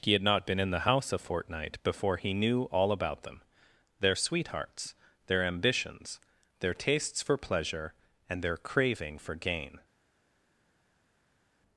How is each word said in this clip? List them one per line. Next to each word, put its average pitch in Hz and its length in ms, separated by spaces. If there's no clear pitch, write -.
He 104 120
had 98 100
not 101 240
been 95 120
in 95 120
the 87 80
house 127 340
a 95 40
fortnight 82 680
before 92 340
he 98 160
knew 117 300
all 98 280
about 90 320
them; 65 200
their 95 160
sweethearts; - 800
their 92 160
ambitions; - 760
their 98 140
tastes - 480
for 143 160
pleasure, 80 560
and 90 140
their 85 140
craving 98 600
for - 160
gain. 82 440